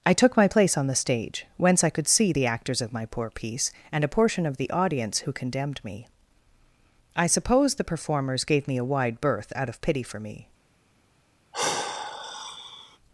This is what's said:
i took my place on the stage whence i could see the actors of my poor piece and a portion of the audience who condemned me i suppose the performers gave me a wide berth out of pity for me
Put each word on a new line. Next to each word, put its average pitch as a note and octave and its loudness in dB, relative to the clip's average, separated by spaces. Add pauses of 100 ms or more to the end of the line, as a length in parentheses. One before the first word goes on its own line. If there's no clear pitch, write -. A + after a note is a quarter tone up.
i F3 4
took B3 4
my G#3 6
place G3 4
on C#3 0
the C3 -2
stage - -2 (120)
whence F3+ 4
i E3 2
could D3+ -2
see - 4
the C#3 2
actors A#2+ -2
of A2+ -6
my A2+ -4
poor A2+ -6
piece - -6 (200)
and D3+ 0
a C#3+ 0
portion A3 2
of C3+ -2
the C3+ -2
audience D3 0
who C#3+ -6
condemned C3+ -6
me G#2+ -12 (1040)
i E3+ 2
suppose B3+ 4
the - -4
performers C3+ -2
gave C#3+ 2
me C3+ -2
a B2 -2
wide B2+ 0
berth A#2+ -2
out B2+ -4
of - -14
pity C#3 0
for G#2 -12
me G#2+ -12 (2750)